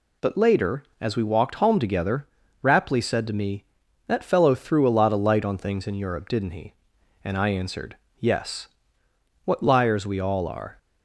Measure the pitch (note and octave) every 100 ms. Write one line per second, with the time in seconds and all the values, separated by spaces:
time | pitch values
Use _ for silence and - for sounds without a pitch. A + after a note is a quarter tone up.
0 | _ _ C3 - A3+ F#3 F#2 C3+ _ _
1 | A2+ A#2 G#2+ A2 B2 - A3 G#3 G#2+ F#2+
2 | F2 C3+ - _ _ _ C3 D#3+ - B2+
3 | - A#2 A2 G#2 G2+ G2+ _ _ _ _
4 | - A#3 - F3+ D#3+ B2+ - D#3 C3 A2
5 | G#2+ G#2 G#2 G#2+ G#2 G2 G2+ G2 G#2 G2+
6 | G2 F2 - A#2+ F#2+ D#2 - _ _ _
7 | _ _ G#2 G2 G#2 F#2+ F#2 - - -
8 | _ _ A#2 G2 - - - _ _ _
9 | _ _ _ _ - F#3 A#2+ C3 A#2+ G#2+
10 | G2+ G2 F#2+ G2 E2+ - - - _ _